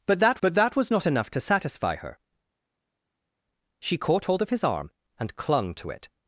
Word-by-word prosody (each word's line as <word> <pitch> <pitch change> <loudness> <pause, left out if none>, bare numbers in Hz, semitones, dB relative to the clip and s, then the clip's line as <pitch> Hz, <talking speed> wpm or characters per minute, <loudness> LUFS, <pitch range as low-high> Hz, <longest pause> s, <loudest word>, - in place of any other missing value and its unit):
But 200 -2 +2
that 230 +5 +4
but 190 -3 +1
that 220 +7 +3
was 260 -3 +2
not 200 -5 +1
enough 120 -9 0
to 135 - -2
satisfy 200 +4 +2
her. - - -14 1.6
She 175 - -2
caught 160 +7 0
hold 185 +2 0
of 215 - -3
his 245 -2 +2
arm 75 0 -2 0.3
and - - -8
clung 90 -3 -1
to - - -9
it. - - -12
190 Hz, 190 wpm, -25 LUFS, 155-215 Hz, 1.6 s, that